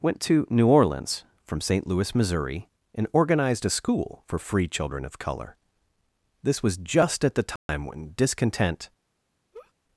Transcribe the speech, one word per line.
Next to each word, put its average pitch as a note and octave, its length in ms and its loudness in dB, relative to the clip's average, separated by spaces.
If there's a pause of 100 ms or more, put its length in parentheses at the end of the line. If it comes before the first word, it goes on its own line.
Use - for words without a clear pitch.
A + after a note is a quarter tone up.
went D#3+ 180 0
to - 300 2
New A#2 180 6
Orleans G2 560 4 (220)
from D#2 160 -6
Saint F#2+ 240 0
Louis, F#2 300 -2
Missouri, F2 520 -2 (280)
and A2 180 -4
organized D3+ 520 2
a G2+ 40 0
school - 580 -2
for E2+ 120 -4
free F#2 300 0
children C#2 360 -6
of - 140 -14
color. - 380 -8 (840)
This C3+ 200 -2
was F#2+ 140 0
just D#3 480 0
at C3+ 100 0
the A#2 80 0
time - 420 -6
when D#2 300 -12
discontent A2 760 0 (1080)